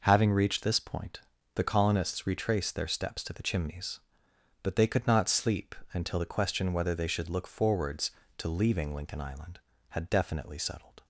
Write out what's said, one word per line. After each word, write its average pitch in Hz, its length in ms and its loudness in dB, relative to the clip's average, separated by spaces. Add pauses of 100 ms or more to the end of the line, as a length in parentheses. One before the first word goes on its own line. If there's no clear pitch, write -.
Having 104 320 6
reached 98 300 2
this 110 160 0
point, - 420 -8 (340)
the 98 80 0
colonists 104 640 2
retraced 95 500 -2
their 82 120 -4
steps - 360 -6
to - 100 -10
the - 100 -12
Chimneys, 90 560 -4 (640)
but 95 120 -2
they 110 120 6
could - 180 -2
not 110 240 4
sleep - 460 -2 (180)
until 87 260 -2
the 85 80 0
question 92 480 -2
whether 87 220 0
they 82 140 -2
should 85 200 -4
look 87 200 -4
forwards 85 640 -2 (260)
to - 100 -6
leaving 85 480 0
Lincoln 73 240 -6
Island 71 400 -10 (320)
had 85 200 -4
definitely 78 480 0
settled. - 400 -10 (100)